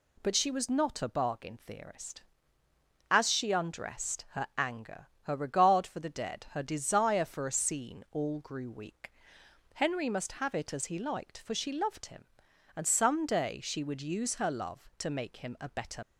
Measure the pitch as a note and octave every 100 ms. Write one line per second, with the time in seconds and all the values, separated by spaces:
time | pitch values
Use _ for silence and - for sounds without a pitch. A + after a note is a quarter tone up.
0 | _ - G3+ G3 C#4+ C4+ B3 C4 D4+ -
1 | B2+ D3 B2 A#2 - A2+ - G#2 - -
2 | - - - _ _ _ _ _ _ _
3 | _ G3+ A#3 - A3 F#3 E3+ - - -
4 | - - - - - - C3 A#2 A2 -
5 | - _ - C#3 C#3 F#3 F#3 F#3+ F#3 E3+
6 | D#3 C#3+ G#2+ - - D3+ C3+ D#3 C#3+ G#3
7 | A3+ G3+ D#3+ - C3+ - - D3+ A#2 -
8 | - D3+ D3 D3+ - C3+ B2 A2 G#2+ _
9 | - - - - - - _ - D4+ F4+
10 | C#4 G3+ - - C4+ E3 - C#3+ - E3
11 | C4 G#3+ - - - A3 C#4 C#4+ G#4 -
12 | - - - - _ _ _ - E3 -
13 | A3+ D#4 D#4 F#3+ B2+ B1+ - D#3+ C#3+ C#3
14 | D3 F#3 A#3+ - F#3+ B2+ F2+ F2 - _
15 | E3 C#3+ A#2 - B2+ B2 C#3 - A2+ -
16 | -